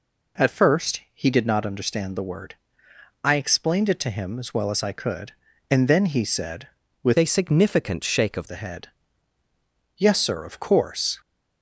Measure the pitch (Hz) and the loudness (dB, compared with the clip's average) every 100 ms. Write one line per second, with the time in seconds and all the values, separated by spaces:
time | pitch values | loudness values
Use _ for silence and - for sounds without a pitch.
0 | _ _ _ - 131 - 180 160 - - | _ _ _ 0 0 4 4 4 -2 -8
1 | _ _ 139 123 113 107 104 98 98 110 | _ _ 2 2 2 0 -2 -6 -6 -6
2 | 95 95 95 90 95 - _ _ _ - | -4 -6 -6 -10 -12 -20 _ _ _ -20
3 | - _ 139 147 - - 160 180 208 180 | -20 _ 0 0 0 0 0 0 0 0
4 | 127 101 92 120 120 117 101 104 104 - | -2 -4 -6 -8 -6 -4 -2 -2 -4 -6
5 | 117 87 101 _ _ _ _ 135 127 165 | -6 -6 -10 _ _ _ _ 2 4 4
6 | 202 139 104 - 82 82 - _ _ _ | 2 0 0 -2 -4 -10 -16 _ _ _
7 | 127 120 165 - 180 151 208 170 - 87 | 2 2 2 0 2 4 4 2 -2 -6
8 | - - 107 - - 90 101 87 - _ | -2 0 0 -2 -10 -12 -10 -12 -16 _
9 | _ _ _ _ _ _ _ _ _ _ | _ _ _ _ _ _ _ _ _ _
10 | 208 190 - 85 82 - - 185 - - | 2 4 2 -2 -8 -14 2 2 2 -4
11 | - - _ _ _ _ | -4 -6 _ _ _ _